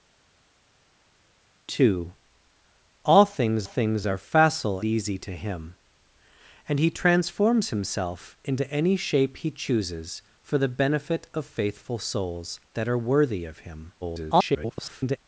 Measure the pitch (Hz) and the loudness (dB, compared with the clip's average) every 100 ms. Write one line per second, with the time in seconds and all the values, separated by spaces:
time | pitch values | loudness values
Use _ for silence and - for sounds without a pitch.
0 | _ _ _ _ _ _ _ _ _ _ | _ _ _ _ _ _ _ _ _ _
1 | _ _ _ _ _ _ - - 123 92 | _ _ _ _ _ _ -12 2 4 4
2 | 85 - _ _ _ _ _ _ _ _ | -4 -12 _ _ _ _ _ _ _ _
3 | - 180 202 - 113 110 98 - 110 110 | 4 6 6 2 0 0 -2 -2 0 0
4 | 98 95 - 160 160 156 107 95 107 110 | -2 -4 2 4 4 4 -4 -2 -2 -2
5 | 104 95 - 87 104 90 82 87 _ _ | -2 -6 -8 -8 -6 -6 -10 -16 _ _
6 | _ _ _ _ - - - 147 165 - | _ _ _ _ -20 -20 -4 0 0 2
7 | 180 175 170 - 208 240 - 107 98 - | 4 4 2 0 2 2 0 -4 -4 -4
8 | 90 87 - - - 127 131 143 170 190 | -4 -6 -14 -12 -4 -4 -2 0 0 0
9 | - 143 135 131 156 - - 117 90 82 | 2 2 2 0 -8 -6 -2 0 0 -8
10 | 82 - _ _ - 147 135 127 139 147 | -10 -14 _ _ -4 -2 0 0 0 0
11 | - 165 - 156 139 - 104 - - 117 | -2 -6 -4 -8 -6 -2 -2 -4 -8 -8
12 | - 110 92 87 85 - _ 117 110 123 | -4 -4 -4 -6 -10 -14 _ -6 -2 -2
13 | 117 143 143 98 82 78 90 78 82 _ | 2 2 2 0 -6 -12 -16 -14 -16 _
14 | 87 82 78 165 - 143 - - - - | -8 -6 2 2 2 -2 -2 -8 -14 -8
15 | 127 135 | -4 -4